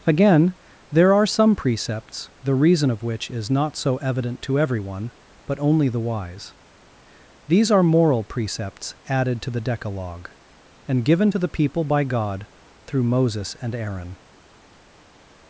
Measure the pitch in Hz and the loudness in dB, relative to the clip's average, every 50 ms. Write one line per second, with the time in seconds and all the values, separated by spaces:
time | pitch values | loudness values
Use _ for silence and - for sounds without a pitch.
0 | _ 165 156 156 202 214 180 147 160 180 180 _ _ - - _ - _ 147 160 | _ 2 4 4 6 6 6 6 4 4 0 _ _ -20 -20 _ -16 _ 4 4
1 | 180 190 196 202 214 208 - - 220 220 208 - - 135 117 107 - - 110 110 | 6 6 6 4 2 0 2 2 4 4 4 2 0 -2 -2 -2 -4 -6 -6 -8
2 | - - - - - - _ _ - 135 135 131 147 165 180 151 147 131 117 104 | -10 -14 -16 -16 -16 -18 _ _ -2 0 2 4 4 4 4 4 2 0 0 -2
3 | 120 117 113 107 - - 123 117 107 104 135 139 151 151 - - - 139 127 131 | -4 -6 -6 -6 -8 -8 -8 -8 -4 -2 -2 -2 -2 -2 -6 -4 -2 -2 -2 -2
4 | 143 131 123 131 120 123 123 - - - 135 143 156 135 127 110 98 98 95 95 | -2 -4 -2 -2 -4 -4 -6 -8 -4 -2 0 0 0 0 -2 -4 -4 -6 -8 -8
5 | 107 123 - - _ _ - - _ - 139 - 147 147 156 160 147 127 117 120 | -8 -10 -12 -16 _ _ -20 -16 _ -8 -6 -2 2 2 2 4 2 0 0 -2
6 | 113 117 117 107 92 87 87 107 - - - _ _ _ _ _ _ _ - - | -4 -4 -4 -6 -6 -8 -12 -14 -16 -18 -20 _ _ _ _ _ _ _ -20 -20
7 | _ _ - - - _ - _ _ - 160 202 226 208 220 190 180 165 160 165 | _ _ -20 -20 -20 _ -20 _ _ 2 2 2 4 4 4 4 6 6 6 6
8 | 165 160 135 113 104 - - 127 110 101 - - 107 98 - - - - - - | 4 4 2 0 -2 -4 -6 -6 -4 -4 -6 -8 -8 -10 -10 -12 -16 -16 -16 -16
9 | _ - 135 131 127 127 123 110 - - 120 120 113 127 117 - - 107 98 98 | _ -2 -2 0 0 0 -2 -4 -6 -6 -6 -4 -4 -4 -4 -4 -6 -8 -8 -8
10 | 92 90 85 87 90 - - _ _ _ _ _ _ - _ _ _ - 135 127 | -8 -10 -12 -14 -16 -18 -20 _ _ _ _ _ _ -20 _ _ _ -2 -2 0
11 | 113 135 160 170 214 208 190 196 175 170 - - 151 139 - 170 160 139 147 143 | 4 2 2 4 4 0 0 0 -4 -4 -2 -2 -2 -2 0 -4 -2 0 0 0
12 | 147 131 127 117 107 104 98 95 101 - - - - - - _ - - - 135 | 0 -2 -2 -4 -2 -4 -6 -8 -12 -14 -20 -20 -20 -20 -20 _ -14 -4 -2 0
13 | 120 117 120 127 131 120 104 107 98 - - - - 117 110 120 110 104 98 92 | 0 2 2 2 0 0 -2 -4 -8 -10 -12 -8 -8 -8 -6 -6 -6 -6 -8 -8
14 | 87 90 95 - _ _ _ _ _ _ _ - _ _ _ - _ _ _ _ | -10 -12 -14 -18 _ _ _ _ _ _ _ -20 _ _ _ -20 _ _ _ _
15 | _ _ _ - _ _ - _ - | _ _ _ -20 _ _ -20 _ -20